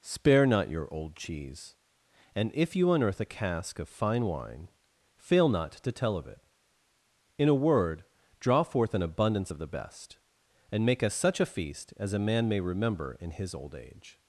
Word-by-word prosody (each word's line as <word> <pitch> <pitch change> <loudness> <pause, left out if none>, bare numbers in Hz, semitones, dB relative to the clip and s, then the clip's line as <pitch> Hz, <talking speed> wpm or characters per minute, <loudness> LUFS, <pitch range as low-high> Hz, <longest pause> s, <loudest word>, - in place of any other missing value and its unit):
Spare 140 -2 +6
not 105 -6 +3
your 80 -2 -7
old 80 0 -9
cheese, 75 -5 -11 0.6
and 105 +2 -1
if 165 +3 +1
you 180 -1 +4
unearth 115 - +2
a - - -2
cask - - -5
of - - -8
fine 115 +3 -1
wine 80 -11 -7 0.5
fail 180 -2 +5
not 90 - -1
to - - -5
tell - - -2
of - - -9
it. - - -19 0.9
In 145 - +4
a 140 -3 +5
word, 85 - +3 0.4
draw 125 +6 +4
forth 115 -8 0
an 95 - +1
abundance 100 +4 0
of - - -9
the 80 -1 -9
best - - -12 0.5
and 105 +2 0
make 125 -1 +3
us 105 - +1
such 185 +1 +2
a - - +4
feast 75 - -8
as 100 0 -5
a 105 - 0
man 115 +2 +1
may 100 -3 0
remember 90 - -3
in 85 -1 -11
his 95 0 -8
old - - -12
age." 65 +1 -18
105 Hz, 190 wpm, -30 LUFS, 85-130 Hz, 0.9 s, Spare